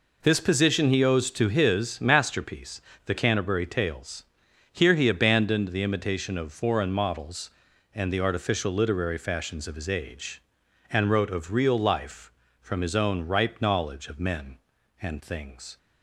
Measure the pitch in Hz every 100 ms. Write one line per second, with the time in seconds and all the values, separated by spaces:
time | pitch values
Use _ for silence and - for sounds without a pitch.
0 | _ _ 151 160 - 139 156 156 143 131
1 | 131 131 127 - 107 127 139 95 120 -
2 | 120 147 131 - 85 71 67 - - -
3 | - 98 123 107 95 92 90 - 92 69
4 | - - _ _ _ _ _ - 175 165
5 | 123 90 110 113 107 107 95 92 101 98
6 | 101 95 - 90 78 - 117 113 92 98
7 | 101 80 76 90 - _ _ _ _ 107
8 | 92 92 95 90 - 107 101 92 110 95
9 | 85 82 - 82 - 85 80 78 80 95
10 | 65 64 - - _ _ _ _ _ 113
11 | 101 107 101 90 82 113 135 120 107 80
12 | 69 - - _ _ _ - 92 87 107
13 | 104 92 82 98 113 - 110 95 78 69
14 | - 73 90 82 67 65 _ _ _ _
15 | 87 76 - 82 69 65 - - _ _